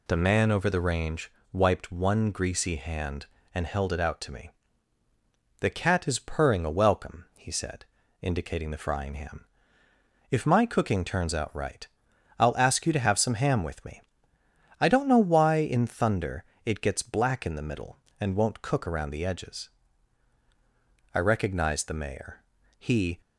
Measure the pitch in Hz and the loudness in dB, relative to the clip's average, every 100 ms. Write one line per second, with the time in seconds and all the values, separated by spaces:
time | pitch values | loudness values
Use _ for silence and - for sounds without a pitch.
0 | - 85 90 110 110 104 101 92 87 82 | 0 0 4 4 4 2 0 0 0 0
1 | 80 80 - _ _ 92 92 90 - 90 | -2 -6 -12 _ _ 2 2 2 -4 -2
2 | 92 107 110 95 92 87 - 78 85 78 | 0 2 0 0 -2 -2 -2 -4 -6 -6
3 | 73 71 - _ _ 92 82 104 95 85 | -6 -8 -14 _ _ -6 -4 -2 0 0
4 | 85 76 - 69 - _ _ _ _ _ | -2 -4 -12 -14 -16 _ _ _ _ _
5 | _ _ _ _ _ _ 98 - 165 180 | _ _ _ _ _ _ -4 0 2 2
6 | - 123 - - 151 98 80 85 107 92 | 0 -6 -4 2 2 2 0 4 4 4
7 | - 80 - _ - - - - - _ | -4 -16 -20 _ -8 -8 -8 -14 -20 _
8 | _ _ - 87 - 82 78 78 - 71 | _ _ -4 -4 -4 -6 -6 -6 -4 -4
9 | 69 71 73 78 _ _ _ _ _ _ | -4 -10 -12 -14 _ _ _ _ _ _
10 | _ _ _ 123 147 185 233 - - 98 | _ _ _ 0 4 4 4 0 0 -2
11 | 90 95 85 80 73 73 67 - - _ | 0 -2 -2 -2 -4 -6 -8 -10 -20 _
12 | _ _ _ - 117 120 127 - 165 151 | _ _ _ 2 2 4 2 2 0 2
13 | 117 101 - 110 143 123 78 - - - | 2 2 0 0 2 2 -2 -8 -16 -18
14 | _ _ _ _ _ _ _ _ 156 262 | _ _ _ _ _ _ _ _ 2 2
15 | 277 247 190 160 156 156 151 123 120 - | 6 4 6 6 6 4 2 0 0 0
16 | 113 95 76 64 - _ - 104 104 - | 0 0 -4 -8 -14 _ -4 -2 -2 -2
17 | - 104 123 131 - 78 76 71 57 - | -4 0 0 0 -4 -6 -6 -8 -12 -16
18 | _ _ 101 95 107 - - 147 - 80 | _ _ -2 2 0 -2 -4 -4 -2 -4
19 | 73 73 90 90 - - - _ _ _ | -4 -4 -4 -4 -10 -14 -16 _ _ _
20 | _ _ _ _ _ _ _ _ _ _ | _ _ _ _ _ _ _ _ _ _
21 | _ 90 90 110 107 92 80 73 - 78 | _ 0 2 2 0 0 0 0 -4 -6
22 | 71 65 - - _ _ _ _ - 120 | -6 -10 -14 -18 _ _ _ _ 0 0
23 | 90 87 _ | 0 -4 _